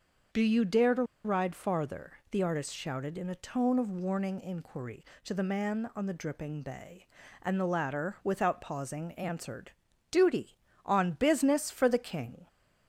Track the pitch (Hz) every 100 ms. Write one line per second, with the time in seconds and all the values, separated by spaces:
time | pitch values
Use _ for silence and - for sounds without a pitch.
0 | _ _ _ 220 226 226 202 226 240 254
1 | 240 _ 214 190 185 175 - 170 147 -
2 | - - _ 202 180 156 143 - 151 131
3 | 143 175 180 180 - 254 247 254 226 180
4 | 185 190 190 190 180 175 - 151 123 110
5 | - - - 190 190 196 208 214 233 -
6 | 196 175 156 - 151 151 131 127 - 180
7 | _ - - - 185 190 180 175 139 147
8 | 170 - 196 190 185 - - 143 135 147
9 | 165 - 180 170 - 113 - _ _ _
10 | _ 320 370 190 - _ _ _ - 196
11 | 180 151 285 294 269 294 - - 254 240
12 | - 165 117 - - _ _ _